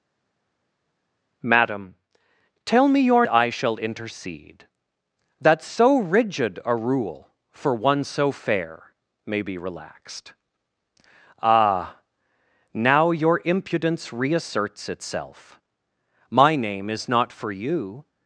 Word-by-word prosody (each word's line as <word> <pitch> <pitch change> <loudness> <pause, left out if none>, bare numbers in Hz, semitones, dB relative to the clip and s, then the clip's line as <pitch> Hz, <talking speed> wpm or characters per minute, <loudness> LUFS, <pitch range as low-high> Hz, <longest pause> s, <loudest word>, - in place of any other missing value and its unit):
"Madam, 110 -5 +2 0.7
tell 250 +5 +5
me 275 0 +4
your 240 -2 +5
I 120 +1 +3
shall 115 -1 -2
intercede 110 -9 -11 0.7
that 160 0 +4
so 245 +10 +4
rigid 200 - 0
a 120 0 0
rule 125 +3 -4 0.2
for - - -2
one 140 +5 +1
so 140 0 -2
fair 80 -9 -5 0.3
may 105 -1 -3
be 95 -3 -9
relaxed." 85 -3 -13 1.1
"Ah, 105 -6 +3 0.7
now 140 +9 +4
your 165 +1 +1
impudence 165 -3 -2
reasserts 120 -6 -3
itself. - - -10 0.7
My 145 +4 +6
name 100 -4 -5
is 110 0 -6
not 120 0 +1
for 110 -5 -9
you. 125 - -6
120 Hz, 100 wpm, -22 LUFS, 105-165 Hz, 1.1 s, My